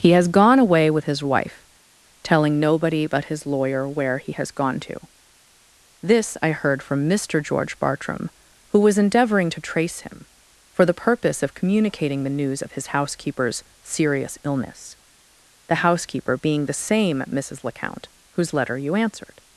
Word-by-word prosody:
He 175 -1 +8
has 180 0 +5
gone 205 +8 +7
away 170 -11 +6
with 155 -1 0
his 145 -1 -2
wife, 140 -2 -2 0.6
telling 150 -2 +3
nobody 155 0 +2
but 145 +2 -3
his 150 -2 -6
lawyer 135 -1 -1
where 135 -2 -2
he - - -10
has - - -6
gone - - -2
to. - - -11 1.1
This 225 0 +2
I 160 +1 +2
heard 140 -3 -1
from 140 +1 -2
Mister 175 -5 +1
George - - -4
Bartram, - - -3 0.4
who 210 - +4
was 210 0 +5
endeavoring 205 -4 +4
to 165 -1 -6
trace 165 +2 -3
him, - - -17 0.4
for 185 - +4
the 175 -1 0
purpose 235 -7 +1
of 140 - -2
communicating 185 -8 0
the 135 +1 -3
news 135 -1 -3
of - - -9
his 140 - -8
housekeeper's 140 -3 -3 0.2
serious 145 -4 -2
illness, 130 -10 -6 0.7
the 165 -1 +2
housekeeper 170 -7 0
being 150 +1 -1
the - - -4
same 190 -11 0
Missus 135 -1 -7
Lecount - - -9 0.2
whose 175 -1 -2
letter 125 -5 -1
you 145 +7 -3
answered. 225 - -3
155 Hz, 165 wpm, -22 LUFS, 140-180 Hz, 1.1 s, He